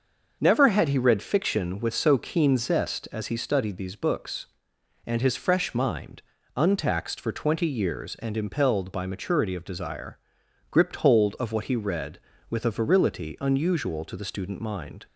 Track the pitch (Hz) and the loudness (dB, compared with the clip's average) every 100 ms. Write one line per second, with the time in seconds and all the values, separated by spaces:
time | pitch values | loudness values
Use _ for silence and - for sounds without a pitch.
0 | _ _ _ _ 156 233 262 196 156 139 | _ _ _ _ 2 6 6 6 2 4
1 | 123 104 - 196 - 110 87 92 117 - | 4 4 2 0 2 -2 0 -2 -2 0
2 | 156 139 - 170 143 127 - 165 85 - | 4 4 2 2 4 4 2 0 0 -6
3 | - 113 104 117 - 143 110 95 92 104 | -8 -8 -4 -4 0 0 0 -4 -8 -2
4 | 160 131 - - - _ _ _ _ _ | -2 -2 -4 -12 -12 _ _ _ _ _
5 | - 117 127 - - 180 - 117 127 76 | -4 0 0 0 0 0 0 -2 -2 -2
6 | 73 - _ _ _ - 170 196 139 85 | -8 -16 _ _ _ 0 2 2 0 -2
7 | - - 117 - 151 160 165 127 92 65 | -4 -6 -6 -2 -2 0 -2 0 -2 -2
8 | - - 117 107 104 - 139 104 95 95 | -8 -8 -6 -4 -4 0 2 2 -2 -4
9 | 92 95 - 170 101 90 85 87 80 82 | -4 -6 -2 0 0 -4 -6 -8 -6 -8
10 | - - _ _ _ _ _ - 180 - | -10 -16 _ _ _ _ _ 2 2 2
11 | 147 117 104 - 117 110 - 123 101 85 | 4 6 4 0 -4 -4 -2 -2 0 -4
12 | 73 85 _ _ _ 117 120 107 113 190 | -6 -12 _ _ _ -2 -2 0 2 4
13 | 131 - 80 - 139 135 170 175 95 80 | 4 0 -8 -4 0 0 0 0 -2 -4
14 | 80 95 101 - 92 95 110 101 73 104 | -6 -8 -8 -6 -6 -4 -4 -6 -8 -12
15 | - | -18